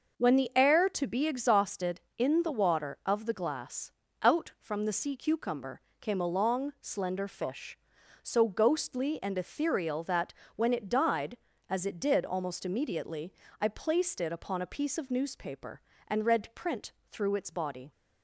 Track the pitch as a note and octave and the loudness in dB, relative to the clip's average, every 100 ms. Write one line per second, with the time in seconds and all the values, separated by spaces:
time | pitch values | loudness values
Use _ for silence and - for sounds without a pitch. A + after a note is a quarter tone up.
0 | _ _ A#3+ C4 C4 C4 C#4 D#4+ F#4+ - | _ _ 4 4 4 4 6 6 4 0
1 | A#3+ A#3 D#4 C4 B3 G3+ G3+ - F3 F3 | -2 0 -2 0 4 4 2 -2 -4 -4
2 | _ - C4 E4 E4 A#3+ F#3+ D#3+ D3 - | _ -2 2 2 2 2 2 2 -2 -6
3 | - G#3 A3 G#3 E3+ C3+ B2 - - _ | -2 -2 -2 -4 -4 -4 -8 -10 -12 _
4 | _ _ A#3 E4 - _ - G#3 G#3+ G#3 | _ _ 4 4 -2 _ -6 -2 0 0
5 | C#4+ C4+ - D#4+ G3+ D3+ C3 - _ _ | 0 -2 -2 -2 -2 -4 -6 -10 _ _
6 | - G3 F3 F3+ A3 B3+ C#4+ - - - | -4 0 0 2 2 2 -4 -8 -8 -4
7 | F#3 F#3 G3 - C#3+ C3 - - _ _ | -2 -2 -6 -4 -6 -6 -16 -18 _ _
8 | _ - - A#3+ A3+ F3+ A3 D#4 - B3 | _ -10 0 2 2 6 4 4 -2 -2
9 | C#4 D#4 G3+ F#3 F3 - D#4+ A#3 D#3+ D3+ | -2 -2 -2 -2 -4 -2 0 0 0 -4
10 | E3 F3 - - - - A#3 A#3+ G3 A#3+ | 0 0 0 -8 -18 -2 0 0 0 2
11 | D#4 D#3+ D3 A#3 _ _ _ F#3 F#3+ F3 | 2 0 -4 -8 _ _ _ -2 -2 -2
12 | C4+ G#3+ - F#3+ F3+ - F3+ G3+ C#4 E3 | 2 2 2 -4 -4 -4 -4 -2 -2 -4
13 | - D#3 E3+ _ - - G#3+ - - E4+ | -4 -8 -8 _ -20 -2 -2 -2 0 0
14 | F4 - E3 E3 - F#3 F3+ - C#4+ - | 0 -2 -4 -4 -4 -4 -4 -4 -4 -4
15 | C4+ B3+ C#4 - - C#3 A#2+ - _ _ | -4 -4 -4 -6 -10 -10 -12 -14 _ _
16 | _ G#3+ G#3+ A#3 - - F4 B3+ - _ | _ -2 2 0 0 -8 -6 -4 -8 _
17 | _ - G3+ G3+ - - D3+ C3+ C3+ _ | _ -4 -2 -2 -4 -4 -6 -6 -14 _
18 | _ _ | _ _